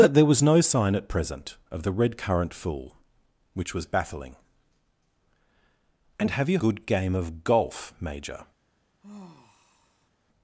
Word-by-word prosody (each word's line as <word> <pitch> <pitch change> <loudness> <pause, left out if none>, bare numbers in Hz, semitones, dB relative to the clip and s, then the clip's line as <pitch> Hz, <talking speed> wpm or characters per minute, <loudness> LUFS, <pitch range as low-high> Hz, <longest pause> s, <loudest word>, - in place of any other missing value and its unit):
But 140 - +7
there 150 0 +9
was 150 -3 +5
no 155 +3 +7
sign 110 -12 +3
at 100 - -4
present - - -6
of 80 - -9
the 100 - -1
red 120 +4 0
currant 90 -6 -2
fool, 70 -7 -9 0.6
which - - -7
was - - -5
baffling.... 65 -3 -5 1.8
"And - - 0
have 140 +5 -1
you 190 - +3
good 110 -1 -1
game 95 -1 -1
of 80 -3 -6
golf, - - 0
Major?" 70 -1 -10
95 Hz, 130 wpm, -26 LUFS, 80-140 Hz, 1.8 s, there